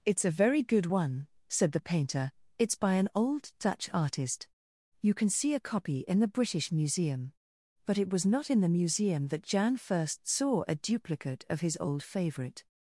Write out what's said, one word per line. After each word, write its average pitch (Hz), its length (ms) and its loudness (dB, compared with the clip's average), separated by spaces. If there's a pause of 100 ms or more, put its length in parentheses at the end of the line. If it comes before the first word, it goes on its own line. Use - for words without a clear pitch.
"It's 208 220 0
a 180 60 4
very 233 320 4
good 208 240 2
one," 151 420 0 (220)
said 165 240 2
the 160 80 0
painter. 139 500 -2 (260)
"It's 226 200 0
by 190 180 2
an 190 220 2
old 269 420 0
Dutch - 340 -4
artist. 143 540 -2 (540)
You 208 140 2
can 208 160 0
see 294 240 0
a 262 40 -2
copy 160 520 -4
in 185 100 4
the 226 80 4
British 202 460 -2
Museum." 147 600 -2 (520)
But 202 120 0
it 190 140 0
was 185 160 0
not 269 240 2
in 240 80 4
the 185 100 4
Museum 170 600 0
that 156 140 -4
Jan 214 340 0
first 165 500 -4
saw 277 400 0
a 160 80 0
duplicate 151 760 -4
of 160 120 -2
his 165 180 -2
old 143 240 -2
favorite. 151 640 -6 (180)